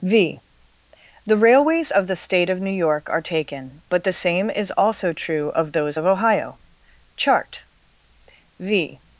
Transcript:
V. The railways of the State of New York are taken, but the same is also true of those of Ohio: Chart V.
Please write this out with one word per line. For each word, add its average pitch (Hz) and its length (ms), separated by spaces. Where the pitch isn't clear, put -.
V. 185 380
The 214 100
railways 285 540
of 190 180
the 185 80
State 180 360
of 185 100
New 196 160
York 156 340
are 165 100
taken, 147 680
but 175 140
the 190 80
same 180 360
is 208 300
also 196 340
true 151 380
of 156 220
those 151 260
of 160 100
Ohio: 185 520
Chart - 480
V. 185 400